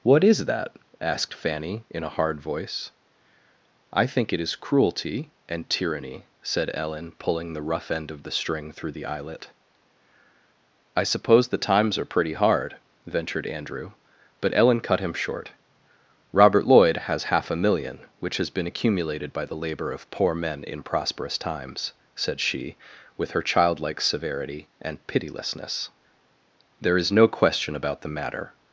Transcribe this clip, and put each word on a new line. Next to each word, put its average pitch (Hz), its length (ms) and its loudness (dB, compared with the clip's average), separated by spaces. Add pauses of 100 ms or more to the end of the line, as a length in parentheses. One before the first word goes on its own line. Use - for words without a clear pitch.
"What 143 200 6
is 185 220 6
that?" - 320 -4 (220)
asked - 340 -4
Fanny, 82 560 -6
in 82 160 -6
a 76 100 -10
hard 80 240 0
voice. 76 520 -8 (1000)
"I 107 160 2
think 120 240 -2
it 85 80 0
is 85 160 -4
cruelty 117 800 0 (160)
and 85 200 -6
tyranny," 73 580 -4 (140)
said - 320 -2
Ellen, 78 460 -6
pulling 82 340 -2
the 78 80 -6
rough 80 300 -4
end 80 180 -4
of 73 140 -12
the 71 80 -10
string 78 400 -4
through 78 220 -8
the 76 120 -10
eyelet. 73 460 -10 (1400)
"I 92 80 2
suppose 117 460 4
the 98 80 0
times 104 400 2
are 73 80 -2
pretty 82 280 0
hard," 87 440 2 (280)
ventured 82 420 -4
Andrew; 73 440 -8 (480)
but - 160 0
Ellen 117 240 6
cut 98 220 0
him 87 120 -4
short. - 380 -6 (800)
"Robert 98 340 8
Lloyd 98 300 8
has 78 300 -4
half 85 260 0
a 82 60 0
million, 82 500 0 (120)
which - 180 -4
has 90 120 -2
been 87 180 -4
accumulated 80 680 -2
by 76 120 -4
the 80 120 -8
labor 78 340 -6
of - 200 -10
poor 90 220 2
men 80 300 -4
in 76 180 -10
prosperous - 560 -4
times," 73 560 -6 (220)
said - 240 -4
she, 69 380 -4 (400)
with 82 140 -4
her 85 100 0
childlike 80 580 2
severity 73 680 -4 (120)
and 78 260 -8
pitilessness. - 840 -6 (880)
"There 90 180 2
is 87 140 2
no 110 160 8
question - 480 0
about 71 260 -4
the 76 80 -10
matter." 76 440 -8 (200)